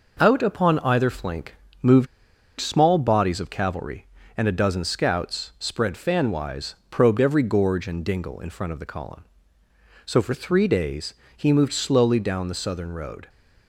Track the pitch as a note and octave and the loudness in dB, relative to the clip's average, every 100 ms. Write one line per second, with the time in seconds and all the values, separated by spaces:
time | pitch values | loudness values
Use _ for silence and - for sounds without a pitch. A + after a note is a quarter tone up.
0 | _ - F3+ C4 A3 - F3+ D#3 C3 B2 | _ 2 4 4 0 2 2 2 2 2
1 | B2 - F#2+ E2 - - - _ B2 C3 | 2 -2 -8 -8 -10 -20 -20 _ 6 6
2 | B2+ _ _ _ _ - - D#3 D#3+ F3+ | 6 _ _ _ _ -12 -4 2 4 4
3 | A#2 G#2+ F#2+ F2+ E2+ - F#2+ F2 D2 C2 | 2 2 2 -2 -8 -4 -4 -4 -10 -12
4 | _ - - - G#2+ F#2 G2+ F2+ E2+ - | _ -20 -14 -2 -2 2 0 0 -4 -2
5 | C#3 F2+ - - - _ - - A2 - | -2 -2 -4 -10 -14 _ -10 -4 -4 -2
6 | - F3 C3 D#2+ D2 C2+ - - _ - | -2 0 0 -2 -6 -8 -12 -16 _ 2
7 | B2 G#2+ C#3 D3+ A#2 G#2 F#2+ F#2 F2 E2+ | 4 4 2 2 0 2 2 -2 -4 -6
8 | E2 F#2 E2 A#1 E2 - F2+ D#2 - F2 | -4 -6 -8 -10 -12 -8 -8 -8 -12 -12
9 | A1+ - - _ _ _ _ _ _ - | -14 -16 -20 _ _ _ _ _ _ -20
10 | - B2 - C3 - F3+ G#3 G2+ D2+ C#2+ | 0 0 0 -8 0 0 2 0 0 -6
11 | - - _ _ D3 D3 C#3 - - C3+ | -10 -16 _ _ 2 4 2 -2 0 2
12 | A#2+ A#2+ G2+ F#2 F2+ E2+ G#2 F2 E2+ E2+ | 4 2 0 -4 -4 -6 -6 -6 -8 -10
13 | C#2+ - - _ _ _ | -10 -14 -18 _ _ _